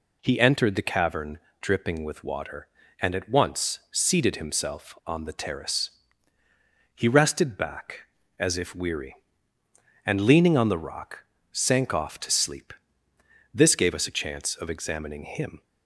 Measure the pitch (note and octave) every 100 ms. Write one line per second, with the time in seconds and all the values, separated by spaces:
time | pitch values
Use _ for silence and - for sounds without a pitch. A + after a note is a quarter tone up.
0 | _ _ - B2+ B2 C#3 A2+ G2 - F#2+
1 | E2+ D#2+ D2+ D#2 _ _ - F#2+ - D#2+
2 | D2+ D2 C#2 C#2+ D2 D2 - _ _ _
3 | F#2 F#2 G2+ C3+ F2 D2 - - _ -
4 | - F3+ A2 - D#2 - D2 D2 - -
5 | - D#2+ D#2 - - C#2 - - - _
6 | _ _ _ _ _ _ _ _ _ _
7 | A#2 C3+ D3+ - D#3 G2 D#2+ C#2+ - -
8 | - _ _ - F#2 F2+ F2 F2 F2 D#2+
9 | C2 - _ _ _ _ _ _ _ _
10 | - G2 G#2 D#3 F3 D3 A2+ F2 D2+ D#2
11 | - - _ _ _ - - B2+ B2+ D#2+
12 | D2+ - - - - C#2 _ - _ _
13 | _ _ _ _ _ G#2 D#3+ - F2+ D#2
14 | - - D#2 D2 - - E2 D#2+ - D#2
15 | D#2 D2 D2+ - B2+ F2 _ _